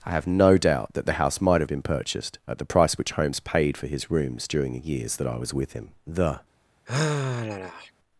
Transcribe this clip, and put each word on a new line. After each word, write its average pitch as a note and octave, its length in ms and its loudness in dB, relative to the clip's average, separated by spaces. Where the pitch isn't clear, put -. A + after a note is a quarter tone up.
I F2 80 -8
have E2 140 0
no F#2+ 320 8
doubt C#2+ 360 2
that - 120 -4
the F2+ 80 0
house D2 260 0
might F2+ 220 4
have D2 80 -2
been C#2+ 140 -4
purchased - 680 -4
at B1 100 -8
the C#2 80 -8
price E2 320 4
which - 140 -4
Holmes D2 300 -2
paid D2+ 340 0
for - 120 -8
his C#2 220 -6
rooms C2+ 380 -2
during C2+ 260 -2
the C2 140 -8
years B1 300 -4
that C2+ 120 -4
I A#1+ 100 -4
was B1 160 -6
with C2+ 200 -4
him. A#1 160 -12
The D#2+ 340 0